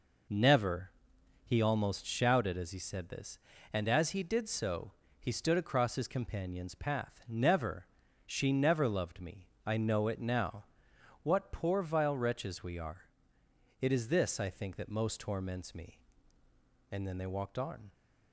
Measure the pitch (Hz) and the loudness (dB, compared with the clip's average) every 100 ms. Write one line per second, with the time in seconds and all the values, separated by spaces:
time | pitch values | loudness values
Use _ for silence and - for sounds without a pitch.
0 | _ _ _ 104 123 143 98 87 92 _ | _ _ _ 4 8 8 6 -2 -6 _
1 | _ - _ - - 117 110 110 104 95 | _ -20 _ -20 0 4 4 4 2 -2
2 | - - 123 127 101 87 85 95 - 98 | -6 0 4 4 2 -2 -6 -8 -6 -8
3 | 87 - - - - - - 107 107 131 | -8 -10 -12 -18 -20 -20 -6 -2 2 2
4 | 165 196 175 226 220 - 104 87 98 _ | 2 -2 -2 -2 -2 -4 -2 -2 -6 _
5 | _ _ - - 160 175 165 131 120 - | _ _ -6 -2 2 0 2 0 0 -2
6 | 120 131 113 104 92 90 92 - 147 139 | -4 -4 -4 -4 -4 -6 -8 -8 -6 -4
7 | - - - 113 135 185 110 85 - _ | -6 -14 -8 2 4 4 0 -6 -14 _
8 | _ _ - - 139 135 143 160 131 101 | _ _ -10 -2 2 4 4 4 2 0
9 | 87 - 87 92 87 _ - 110 110 107 | -4 -8 -12 -12 -20 _ -2 0 2 4
10 | 107 - 117 123 92 104 - _ _ - | 2 0 0 0 0 -6 -18 _ _ -20
11 | - - 147 190 - - 165 196 165 156 | -20 -8 0 0 -2 -2 0 0 0 2
12 | 147 143 120 120 101 87 90 87 80 78 | 2 2 0 0 -6 -6 -8 -6 -8 -10
13 | - _ _ _ _ _ _ _ 131 131 | -18 _ _ _ _ _ _ _ 0 0
14 | 113 175 113 - 98 - 98 92 - 104 | 2 2 2 0 -4 -4 -8 -6 -6 -2
15 | 110 - - 98 95 92 - 85 - - | -2 -2 -4 -2 -2 -6 -8 -12 -14 -18
16 | _ _ _ _ _ _ _ _ _ 101 | _ _ _ _ _ _ _ _ _ -6
17 | 98 92 92 98 98 - 147 - 107 _ | -4 -4 -4 -4 -4 -4 -6 -8 -16 _
18 | _ _ _ | _ _ _